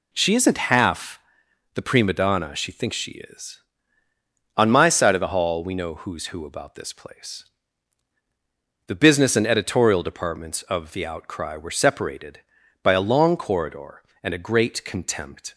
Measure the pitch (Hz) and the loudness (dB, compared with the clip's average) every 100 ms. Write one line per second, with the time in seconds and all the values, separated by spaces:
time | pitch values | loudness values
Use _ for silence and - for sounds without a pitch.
0 | _ - - 233 294 - - 123 107 - | _ -4 0 2 2 0 2 4 4 0
1 | - - _ _ _ _ _ - - 127 | -10 -16 _ _ _ _ _ -10 0 2
2 | 101 87 98 98 78 71 - - 117 - | 2 0 0 0 -4 -8 -10 -8 -8 -6
3 | - - - - - - _ _ _ _ | -10 -14 -20 -18 -18 -18 _ _ _ _
4 | _ _ _ _ _ - 110 127 165 160 | _ _ _ _ _ 0 4 6 4 4
5 | 117 95 87 92 85 82 87 92 87 78 | 4 2 0 0 0 -2 -4 -6 -6 -8
6 | - 80 - 90 73 76 71 - - - | -10 -10 -12 -12 -12 -14 -16 -14 -14 -14
7 | - - - - _ _ _ _ _ _ | -20 -18 -16 -16 _ _ _ _ _ _
8 | _ _ _ _ _ _ _ _ _ 92 | _ _ _ _ _ _ _ _ _ 4
9 | 156 143 131 110 110 110 - 127 117 95 | 6 6 4 4 2 2 2 2 4 4
10 | 82 - 90 80 82 80 - 90 80 95 | 0 -6 -8 -6 -8 -10 -4 -6 -4 -8
11 | 80 82 - - 78 78 82 - 139 - | -8 -8 -12 -10 -10 -10 -8 0 0 0
12 | 87 67 73 - _ _ _ _ 95 92 | -8 -8 -16 -20 _ _ _ _ 2 2
13 | 101 135 165 170 - 92 76 71 71 - | 2 2 4 2 -2 -2 -2 -10 -18 -20
14 | _ _ 98 87 90 113 117 - - 98 | _ _ -8 -8 0 2 2 -4 -8 -8
15 | 80 - 69 69 - | -6 -8 -12 -16 -18